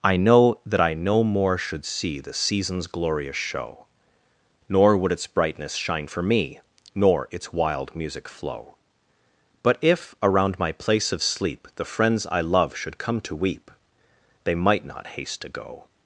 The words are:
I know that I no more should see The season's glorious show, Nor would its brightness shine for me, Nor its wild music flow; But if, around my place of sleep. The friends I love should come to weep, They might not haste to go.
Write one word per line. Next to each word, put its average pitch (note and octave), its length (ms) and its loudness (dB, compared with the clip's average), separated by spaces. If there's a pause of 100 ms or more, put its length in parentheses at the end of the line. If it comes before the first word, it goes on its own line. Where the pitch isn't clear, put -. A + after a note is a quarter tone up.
I F#2+ 140 4
know A#2 380 6 (100)
that G2+ 160 0
I E2 140 2
no G2+ 280 2
more G2 340 2
should D#2 280 -8
see D2+ 340 -6
The C#2 140 -12
season's F#2+ 540 -4
glorious D#2 500 -4
show, - 480 -8 (800)
Nor G2+ 300 6
would F2+ 140 0
its F2 160 -4
brightness D#2+ 480 -2
shine D#2 320 -4
for F2 160 -6
me, A2 360 0 (360)
Nor F#2 360 4
its - 220 -12
wild D2+ 420 -2
music D2+ 320 -8
flow; - 500 -12 (840)
But B2 180 2
if, E3+ 440 0
around F#2+ 340 4
my E2 140 -2
place G#2+ 400 -2
of F#2 100 -4
sleep. - 540 -4
The E2+ 100 -6
friends A2 460 0
I F2 100 0
love E2 340 2
should - 220 -10
come A#2 240 -4
to - 140 -8
weep, F2 340 -4 (760)
They F#2 120 0
might F#2+ 300 2
not C2+ 200 -14
haste - 360 -12
to - 80 -12
go. - 360 -14 (200)